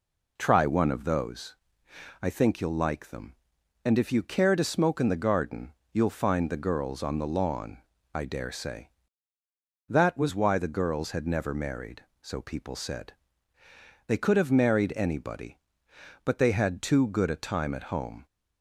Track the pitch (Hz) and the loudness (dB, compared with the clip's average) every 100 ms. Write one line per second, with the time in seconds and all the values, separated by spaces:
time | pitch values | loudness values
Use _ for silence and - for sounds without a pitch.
0 | _ _ _ - - 104 76 82 78 62 | _ _ _ -4 4 6 6 2 2 0
1 | 69 78 58 62 - _ _ _ _ - | -2 -2 -2 -10 -18 _ _ _ _ -20
2 | - - 92 - 123 - 85 82 80 76 | -20 -6 -6 2 2 2 -2 0 0 -2
3 | - 57 57 - _ _ _ _ - 117 | -10 -16 -16 -20 _ _ _ _ 2 2
4 | 113 120 - - 190 185 160 - 160 - | 2 0 0 2 4 4 0 2 0 2
5 | 120 87 110 98 64 60 64 _ _ 107 | 0 2 2 0 0 -8 -12 _ _ 0
6 | 110 - 107 90 82 80 92 80 67 67 | 0 2 0 2 0 -2 -2 -2 -4 -6
7 | 73 76 76 85 92 64 55 55 _ _ | -4 -2 -2 -2 -2 -4 -10 -16 _ _
8 | _ 78 69 69 62 - - 57 - _ | _ -8 -6 -6 -8 -8 -10 -10 -16 _
9 | _ _ _ _ _ _ _ _ _ 127 | _ _ _ _ _ _ _ _ _ 2
10 | 175 139 147 95 104 98 87 76 87 78 | 2 2 -2 2 2 2 0 -2 -2 -2
11 | 80 87 78 80 76 71 73 62 58 58 | -4 -4 -2 -2 -2 -4 -4 -8 -12 -16
12 | _ _ - 67 - 73 - 62 - 64 | _ _ -12 -12 -8 -10 -10 -12 -8 -10
13 | - _ _ _ _ _ - - - _ | -12 _ _ _ _ _ -20 -20 -20 _
14 | - 113 - 202 151 131 123 107 101 - | -4 0 4 2 4 4 6 4 2 0
15 | 92 76 58 55 58 _ _ _ _ - | -2 -2 -6 -10 -12 _ _ _ _ -20
16 | - - - - 123 104 101 90 - 139 | -20 -8 -4 2 2 4 0 -2 2 2
17 | 123 98 87 78 - 92 73 67 - 85 | 4 2 0 -2 -4 -2 -2 -4 -4 -6
18 | 60 57 - _ _ _ | -6 -12 -20 _ _ _